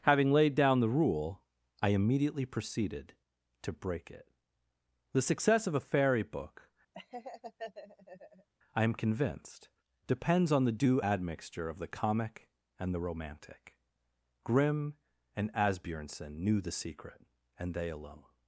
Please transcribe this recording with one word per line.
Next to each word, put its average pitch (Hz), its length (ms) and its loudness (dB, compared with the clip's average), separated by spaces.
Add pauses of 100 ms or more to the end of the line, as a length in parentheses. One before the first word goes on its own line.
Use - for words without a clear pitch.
Having 139 300 6
laid 147 220 6
down 135 240 4
the 117 100 4
rule, 101 540 0 (380)
I 101 80 2
immediately 135 560 2
proceeded 85 680 -6 (480)
to - 100 -6
break 85 380 -6
it. - 180 -18 (880)
The 135 80 4
success 214 460 2
of 160 80 -2
a 139 40 2
fairy 135 440 2
book, - 480 -10 (2000)
I 110 80 2
am 113 120 2
convinced, 110 760 -4 (380)
depends 170 440 2
on 135 140 4
the 120 80 2
due 127 300 4
admixture 90 680 -2
of 82 120 -10
the - 80 -6
comic 110 600 -4 (300)
and 92 160 -4
the 87 60 -2
romantic: 80 800 -10 (640)
Grimm 147 500 0 (420)
and 107 160 -2
Asbjörnsen 82 840 -4
knew 104 260 0
the 87 80 -6
secret, - 560 -12 (320)
and 90 160 -6
they 85 160 -4
alone. 73 340 -12 (240)